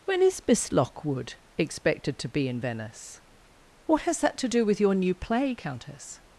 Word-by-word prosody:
'When 380 Hz, -1 st, +2 dB
is 375 Hz, 0 st, +4 dB
Miss 245 Hz, -5 st, +4 dB
Lockwood 140 Hz, -1 st, -1 dB, 0.2 s
expected -, -, -1 dB
to -, -, -6 dB
be 135 Hz, +2 st, -1 dB
in 125 Hz, -1 st, -4 dB
Venice?' 115 Hz, -3 st, -8 dB, 0.6 s
'What 310 Hz, -2 st, +3 dB
has 330 Hz, -3 st, -1 dB
that -, -, +2 dB
to 260 Hz, -, -1 dB
do 235 Hz, 0 st, +3 dB
with 210 Hz, -1 st, +2 dB
your 200 Hz, -1 st, +4 dB
new 185 Hz, -1 st, +2 dB
play, 245 Hz, +7 st, -1 dB
Countess?' 150 Hz, -, -11 dB
200 Hz, 180 wpm, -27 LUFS, -, 0.6 s, is